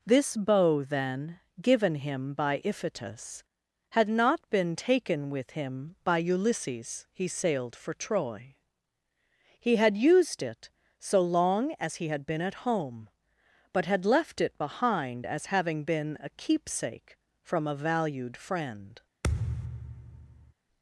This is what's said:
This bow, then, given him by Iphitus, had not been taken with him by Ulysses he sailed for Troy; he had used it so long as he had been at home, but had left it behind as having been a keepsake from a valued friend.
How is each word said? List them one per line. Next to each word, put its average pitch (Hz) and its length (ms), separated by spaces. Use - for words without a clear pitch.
This 262 320
bow, 180 480
then, 139 560
given 214 320
him 139 400
by 143 320
Iphitus, - 800
had 220 180
not 233 400
been 175 260
taken 165 540
with 139 220
him 139 520
by 175 140
Ulysses 175 960
he 185 140
sailed 135 480
for - 180
Troy; 131 640
he 240 160
had 214 200
used 320 460
it 117 300
so - 240
long 185 540
as - 220
he 170 100
had 147 180
been 160 160
at 185 240
home, 135 460
but 180 120
had 185 180
left 254 380
it - 180
behind 143 680
as 131 220
having 165 360
been 151 380
a 143 80
keepsake - 880
from 156 260
a 147 80
valued 143 640
friend. 113 640